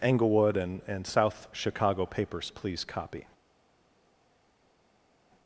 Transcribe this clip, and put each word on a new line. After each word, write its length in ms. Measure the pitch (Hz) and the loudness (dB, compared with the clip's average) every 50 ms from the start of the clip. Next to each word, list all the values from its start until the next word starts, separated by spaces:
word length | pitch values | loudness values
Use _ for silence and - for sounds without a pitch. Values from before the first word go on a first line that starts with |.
Englewood 560 | - 123 131 117 113 110 107 107 104 107 101 | 4 4 4 4 4 4 6 6 4 4 4
and 240 | 95 90 90 92 95 - | 0 -2 -2 -6 -8 -8
and 180 | - 101 95 92 | -8 -8 -6 -6
South 420 | - - 117 107 107 - - - - | 0 2 4 4 4 0 -6 -20 -16
Chicago 540 | - - - 107 - - 113 101 98 95 92 | -12 -6 -6 -6 -2 0 0 0 2 0 -4
papers 460 | - - - 101 - - 85 - - - | -4 -2 -4 -4 -4 -6 -10 -10 -12 -14
please 280 | - - 101 90 82 - | -10 -8 -8 -6 -8 -10
copy. 440 | - - - 82 - - - - - _ _ _ _ _ _ _ _ _ _ _ _ _ _ _ _ _ _ _ _ _ _ _ _ _ _ _ _ _ _ _ _ _ _ _ _ _ _ _ _ _ _ _ | -8 -8 -8 -8 -8 -12 -14 -14 -16 _ _ _ _ _ _ _ _ _ _ _ _ _ _ _ _ _ _ _ _ _ _ _ _ _ _ _ _ _ _ _ _ _ _ _ _ _ _ _ _ _ _ _